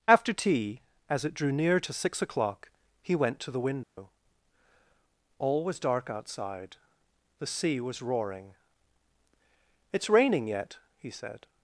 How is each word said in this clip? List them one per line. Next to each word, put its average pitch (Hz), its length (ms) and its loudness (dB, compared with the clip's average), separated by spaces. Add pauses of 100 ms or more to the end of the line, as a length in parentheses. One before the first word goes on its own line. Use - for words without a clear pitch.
After 220 260 6
tea, 120 480 0 (280)
as 143 140 0
it 151 100 -4
drew 143 180 0
near 165 280 4
to 156 140 -6
six - 280 -4
o'clock, 107 480 -4 (320)
he 180 140 0
went 135 260 0
to - 100 -10
the 127 80 -2
window. 127 500 -4 (1300)
All 143 260 0
was 180 160 -4
dark 127 300 0
outside. 98 680 -10 (640)
The 143 80 -8
sea 151 320 -2
was 120 220 -6
roaring. 101 540 -4 (1400)
"It's - 160 -4
raining 214 380 6
yet," 101 320 -4 (180)
he - 140 -12
said. - 380 -14 (160)